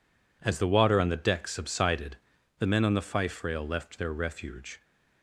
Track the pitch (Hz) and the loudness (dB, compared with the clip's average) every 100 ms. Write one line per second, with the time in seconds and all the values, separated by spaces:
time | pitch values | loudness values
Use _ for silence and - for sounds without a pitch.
0 | _ _ _ _ 113 - 92 101 110 104 | _ _ _ _ -4 0 4 6 6 6
1 | 90 82 104 90 - - 78 - 90 80 | 4 2 0 0 -4 -10 -8 0 0 0
2 | 73 - _ _ _ _ 101 107 110 101 | -6 -14 _ _ _ _ 0 2 2 0
3 | - 101 90 - 87 80 76 82 - - | 0 -2 -2 -4 -6 -4 -4 -6 -6 -8
4 | 85 78 82 - 71 64 67 - _ _ | -6 -4 -6 -6 -12 -12 -16 -18 _ _
5 | _ _ | _ _